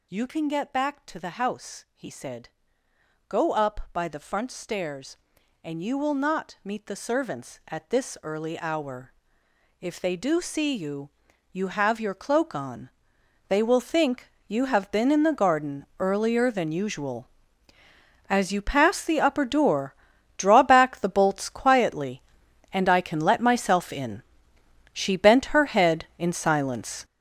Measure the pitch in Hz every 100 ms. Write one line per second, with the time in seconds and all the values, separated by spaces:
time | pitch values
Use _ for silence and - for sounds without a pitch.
0 | _ 190 247 311 302 285 269 262 277 285
1 | - - 180 160 247 - - - _ _
2 | - - 143 120 120 _ _ _ _ _
3 | _ _ _ 202 320 220 214 214 - 175
4 | 175 151 - 202 254 - - 208 160 139
5 | 135 - _ _ _ _ - 165 196 277
6 | 294 277 294 311 - - 190 214 - 202
7 | - 240 247 123 - - - 160 _ 254
8 | - - 156 156 160 165 165 156 143 127
9 | 127 _ _ _ _ _ _ _ 180 -
10 | 185 180 240 330 - - 302 254 147 143
11 | 143 _ _ _ _ 185 185 180 208 226
12 | 214 185 - 294 320 147 135 123 127 _
13 | _ _ _ _ _ 196 226 247 - 330
14 | 294 247 - _ _ 214 262 220 196 208
15 | 247 302 311 285 190 156 151 139 - -
16 | 190 202 226 233 247 208 160 160 208 151
17 | 143 117 - _ _ _ _ _ _ _
18 | _ _ _ 196 190 202 - 285 320 -
19 | - 311 262 294 254 294 269 147 135 _
20 | _ _ _ - 190 226 277 254 254 -
21 | 196 196 196 196 - - 269 262 202 -
22 | 135 123 _ _ _ _ _ 190 190 180
23 | - 156 160 208 240 240 - 180 - -
24 | 123 107 _ _ _ _ _ _ _ -
25 | - 185 208 254 - 302 285 214 175 160
26 | - - 175 170 165 151 139 120 - -
27 | - _